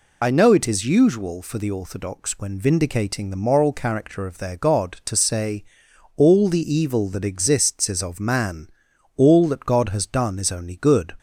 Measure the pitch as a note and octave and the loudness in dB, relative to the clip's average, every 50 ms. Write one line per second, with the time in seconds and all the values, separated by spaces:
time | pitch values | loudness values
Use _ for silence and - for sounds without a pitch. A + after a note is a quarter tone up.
0 | _ _ _ _ A#2+ B2 B2+ D3+ G3+ A#3+ A3 C#3+ - G#2+ G#2+ F#2+ G2+ B2+ E3+ A#3 | _ _ _ _ -2 0 4 4 6 6 6 4 4 0 -4 -4 -2 0 4 4
1 | C4 A3+ B2+ A2 G2 F2 E2+ F#2 F2+ - - G#2+ G2+ G#2 G2 F#2+ F2+ - - F#2 | 4 4 2 -2 -8 -8 -8 -10 -12 -10 -8 -6 -6 -4 -6 -6 -8 -10 -12 -10
2 | F2+ F2+ G2 _ - - - - G2+ G2 G2 F#2+ G2 C3+ D#3+ E3 D#3 C#3 - A#2+ | -10 -10 -12 _ -10 -12 -10 -8 -8 -8 -8 -2 0 0 2 2 0 0 0 -2
3 | G#2 G2 - - G#2 G2 F#2+ F#2+ G2+ A#2+ C3+ D3 D3+ D3 - - - A#2+ A2 G#2+ | -2 -2 -6 -8 -8 -8 -6 -4 0 2 2 2 2 0 -2 -4 -6 -4 -4 -6
4 | - - - - G2 F#2 F2+ - G2 F#2 F2+ F2 - D3+ D#3 A#2+ F#2 F2+ - - | -8 -12 -12 -10 -10 -10 -10 -10 -12 -12 -10 -2 0 0 2 2 0 -4 -10 -14
5 | _ - A#2 - - - A#2 A2 A2 G#2+ G#2+ G#2 - - _ _ _ _ _ _ | _ -6 -2 -2 -2 -2 -2 -4 -4 -4 -6 -8 -12 -18 _ _ _ _ _ _
6 | _ _ _ - D3 D#3+ F#3 G3+ G#3 F#3+ F3 E3+ D#3 - D3 D#3 D#3+ C#3 B2+ A2+ | _ _ _ 4 6 6 6 6 4 2 0 -2 -2 0 0 -2 0 0 0 -2
7 | G#2 G2 F#2 G2 F#2+ G#2 F#2 F#2 F#2+ - D3 C3 - - _ _ - - G2 F2 | -2 -2 -4 -4 -6 -6 -4 -4 0 0 2 2 2 -2 _ _ -6 -6 -4 -6
8 | G2 F2 F2 - G#2 A2+ B2+ B2+ A2+ G2 F2 D#2+ D2 - _ _ _ _ _ _ | -8 -8 -10 -6 -4 -2 -2 -2 -2 -4 -6 -10 -14 -18 _ _ _ _ _ _
9 | _ _ _ - C3 D3 E3 E3+ F3 D#3 C3+ - - - B2 A#2+ A#2+ - F#2 G#2 | _ _ _ 4 6 6 8 6 4 2 -2 -6 -2 0 2 2 2 0 -2 -6
10 | F#2+ _ - C3 B2 A2 F#2+ F#2+ G2 - F#2+ F2 F2 F2 F2+ - - D3 D3 G#2 | -6 _ -2 -2 -2 -2 -4 -4 -4 -6 -6 -6 -10 -12 -12 0 2 2 2 2
11 | D#2+ - - - | 0 -6 -14 -18